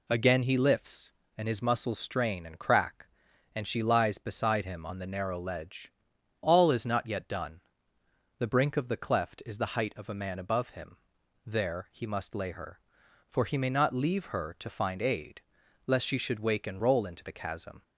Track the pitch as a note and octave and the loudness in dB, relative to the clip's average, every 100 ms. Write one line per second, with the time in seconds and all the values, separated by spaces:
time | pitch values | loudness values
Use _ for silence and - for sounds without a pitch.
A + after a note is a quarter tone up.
0 | _ A#2 B2 C3 B2+ C3+ C#3 A#2 - - | _ 4 6 6 4 4 4 2 0 -12
1 | - _ _ - A2 G#2+ A#2+ A#2+ B2+ A2 | -14 _ _ -6 -4 0 2 2 0 -4
2 | - B2+ A#2 F#2 E2+ - - A2+ D#2 _ | -2 0 0 -2 -8 -8 4 4 4 _
3 | - _ _ _ _ A2 G#2+ A#2 A2 A#2 | -20 _ _ _ _ -6 -2 0 4 4
4 | A2+ G2+ - - A2+ A2 F#2 E2+ D#2+ F#2 | 4 0 -4 0 0 0 -2 -8 -8 -8
5 | F#2 F#2+ G2 F2+ F2+ F2 D#2+ - - _ | -6 -4 -2 -4 -4 -6 -8 -14 -18 _
6 | _ _ _ _ D3+ F3 E3+ B2 A#2+ A#2 | _ _ _ _ 4 6 6 4 2 -2
7 | A2 G2 - F#2+ D#2 E2 _ _ _ _ | -2 -6 -4 -6 -6 -10 _ _ _ _
8 | _ _ _ _ A#2 B2+ C#3+ D3 B2 A2+ | _ _ _ _ 0 2 2 0 -4 -6
9 | - A2+ E2+ - - G#2+ G#2+ - G#2+ - | 0 0 0 -8 -12 -4 -2 0 -2 -4
10 | G2+ G2+ G2 F#2 F#2 A2+ B2 - D#2 - | -10 -6 -4 -6 0 0 0 -12 -16 -18
11 | _ _ _ _ A2+ A2 F#2 F2 - - | _ _ _ _ -4 -2 0 -4 -10 -10
12 | A2 G2+ - G#2 F#2+ F2+ D#2 F#2+ _ _ | -4 -4 -4 -4 -4 -6 -14 -16 _ _
13 | _ _ _ - A#2 C#3+ C3 C3+ D3 B2+ | _ _ _ -2 0 0 0 2 0 2
14 | D3 F#3+ - F#2+ D#2+ - A2 - G2 F#2 | 0 -2 -4 -6 -6 -10 -14 -4 -4 0
15 | B2 G2+ D2+ - _ _ _ _ - C3 | -2 -2 -6 -20 _ _ _ _ -2 0
16 | - C3 - A2 A2 G#2+ - F#2+ A2+ C3 | 0 -2 -2 -2 0 0 -2 0 4 4
17 | G2 E2+ - - E2+ E2 - - _ | 2 -8 -12 -10 -8 -6 -10 -12 _